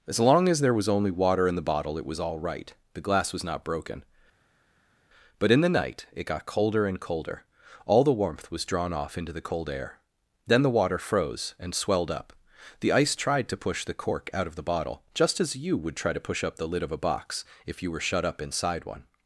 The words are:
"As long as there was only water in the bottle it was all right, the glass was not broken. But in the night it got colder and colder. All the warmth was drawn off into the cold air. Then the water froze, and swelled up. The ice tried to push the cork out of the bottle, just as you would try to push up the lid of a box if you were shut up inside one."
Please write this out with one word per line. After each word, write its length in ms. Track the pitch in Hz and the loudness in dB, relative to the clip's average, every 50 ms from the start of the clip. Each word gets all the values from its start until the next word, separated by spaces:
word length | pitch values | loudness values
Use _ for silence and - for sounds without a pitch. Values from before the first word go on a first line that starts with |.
| _ | _
"As 120 | - - 104 | -4 0 4
long 300 | 117 123 143 170 185 185 | 6 8 8 8 6 4
as 120 | 170 147 | 4 4
there 120 | 143 127 120 | 4 4 4
was 160 | 110 95 107 | 4 2 2
only 220 | 101 101 104 98 | 2 2 2 0
water 360 | 85 90 92 92 92 92 92 | 2 2 4 4 4 4 4
in 80 | 90 87 | 2 2
the 60 | 90 | 0
bottle 360 | 76 78 78 76 76 76 78 | 0 0 0 0 -2 -4 -6
it 80 | 80 - | -6 -6
was 140 | 67 78 80 | -6 -6 -4
all 200 | 87 82 82 80 | -4 -4 -4 -4
right, 340 | 80 85 73 - - - - _ _ _ _ | -6 -6 -6 -8 -12 -16 -20 _ _ _ _
the 60 | 92 | -10
glass 300 | 76 98 98 98 87 - | -2 0 2 2 2 0
was 120 | - 92 87 | -6 -6 -4
not 200 | 85 78 - _ | -4 -6 -6 _
broken. 400 | 80 82 80 76 - - - - _ _ _ _ _ _ _ _ _ _ _ _ _ _ _ _ _ _ _ _ _ _ - - _ _ _ | -4 -4 -4 -4 -8 -12 -12 -12 _ _ _ _ _ _ _ _ _ _ _ _ _ _ _ _ _ _ _ _ _ _ -20 -20 _ _ _
But 140 | 101 104 | 4 6
in 80 | 117 139 | 6 6
the 100 | 170 180 | 6 4
night 380 | 175 92 73 64 - - - - | 2 0 0 -2 -8 -12 -18 -14
it 140 | - - - | -10 -10 -6
got 200 | - 78 - - | -4 -6 -6 -6
colder 400 | - - 104 104 110 104 110 104 | -4 0 0 0 2 2 2 0
and 140 | 98 95 90 | 0 -2 -4
colder. 440 | - - 87 80 73 - - - _ _ _ _ _ - - - - | -6 -6 -6 -6 -4 -8 -10 -12 _ _ _ _ _ -20 -20 -14 0
All 160 | - 101 117 | 6 6 6
the 100 | 139 147 | 8 6
warmth 380 | 131 104 101 85 76 - - - | 4 4 2 -2 -2 -8 -12 -10
was 140 | 82 82 - | -8 -8 -4
drawn 280 | - 98 87 87 87 | -2 -2 -2 -2 -2
off 240 | 85 76 73 73 - | -2 -4 -4 -4 -6
into 160 | 90 82 80 | -8 -8 -8
the 100 | 76 80 | -8 -10
cold 280 | - - - 82 82 73 | -6 -4 -4 -4 -4 -4
air. 300 | 69 67 64 - - _ _ _ _ _ _ _ _ _ _ - | -6 -6 -8 -10 -12 _ _ _ _ _ _ _ _ _ _ 4
Then 140 | 117 123 | 4 6
the 140 | 143 135 120 | 6 4 4
water 220 | 110 95 90 90 87 | 4 4 2 0 -2
froze, 560 | - - 110 101 82 69 57 - - - - - | -2 0 0 2 2 0 -4 -6 -8 -10 -10 -10
and 120 | 90 90 - | -10 -6 -6
swelled 360 | - - - 98 90 87 80 | -4 0 2 2 2 2 0
up. 220 | 85 - - - - _ _ _ _ - - - - _ | -4 -8 -8 -14 -20 _ _ _ _ -20 -20 -20 -10 _
The 120 | - 104 | 2 4
ice 220 | 82 127 147 143 - | 4 6 4 4 0
tried 340 | - - 135 143 139 110 - | -2 0 0 0 0 0 -4
to 60 | - | -6
push 280 | - - 98 85 - - | -4 -2 -4 -4 -2 -4
the 100 | - - | -6 -8
cork 340 | - - - 80 76 - - - | -4 -4 -4 -4 -4 -6 -6 -4
out 140 | 92 90 85 | -4 -4 -4
of 80 | 82 | -6
the 60 | 82 | -6
bottle, 420 | 73 - 85 82 76 64 - - _ _ _ | -4 -2 -2 0 -2 -4 -6 -8 _ _ _
just 260 | - 160 - - - | 2 2 2 2 -2
as 140 | 185 143 - | -2 -2 -2
you 220 | 131 147 185 170 | -6 -2 -2 -2
would 200 | 101 78 82 76 | 0 -2 -4 -6
try 160 | - - 85 | -2 -2 -2
to 80 | 78 73 | -2 -2
push 220 | - - 90 - | -4 -4 -4 -2
up 140 | - 85 - | -2 -4 -4
the 120 | - 82 80 | -6 -6 -4
lid 140 | 87 87 | -2 -4
of 100 | 85 73 | -2 -4
a 60 | 78 73 | -4 -2
box 460 | - 82 78 - - - - - - - - - _ | 0 0 0 -2 -4 -10 -10 -10 -10 -12 -20 -14 _
if 160 | - 82 - | -10 -8 -6
you 120 | 90 90 | -6 -6
were 80 | 82 76 | -4 -4
shut 240 | - - 98 90 82 | -4 -2 0 0 0
up 180 | 85 - - | -2 -4 -4
inside 420 | 76 71 - - - 87 87 80 - | -8 -6 -4 -2 -2 -2 -2 -4 -6
one." 220 | 50 52 - - _ _ _ _ | -10 -12 -14 -16 _ _ _ _